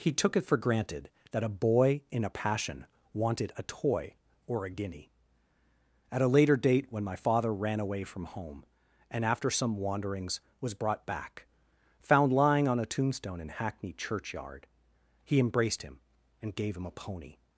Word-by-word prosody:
He 165 - +2
took 200 +9 +2
it 195 - +4
for 145 - +3
granted 115 -5 -2 0.2
that 110 - -2
a 105 -4 -4
boy 130 +5 +5
in 115 -4 -2
a 100 - -5
passion 105 0 -3 0.3
wanted 115 +1 -1
a - - -8
toy - - -2 0.3
or - - -3
a 95 - -8
guinea. 95 -1 -9 1.0
At 130 +1 0
a 130 - +5
later 145 +2 +8
date, 135 0 +3
when 110 -4 -5
my 95 -2 -5
father 115 +1 +2
ran 105 +1 -2
away 100 -1 -4
from 95 -1 -10
home, 80 -3 -12 0.5
and 115 -1 -2
after 120 +4 +1
some 115 -5 +1
wanderings 100 -2 -3 0.2
was 125 -4 -4
brought 105 +1 -2
back, - - -8 0.5
found 140 -2 +6
lying 145 +1 +5
on 120 -1 +2
a 110 - -2
tombstone 125 -9 -2
in 80 - -10
Hackney 75 - -6
churchyard, 70 0 -7 0.6
he 140 -2 +4
embraced 115 -4 +1
him, 65 +1 -16 0.4
and 105 -4 -7
gave 105 -3 -4
him 90 0 -8
a 85 - -12
pony. 90 -6 -12
110 Hz, 175 wpm, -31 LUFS, 100-130 Hz, 1.0 s, later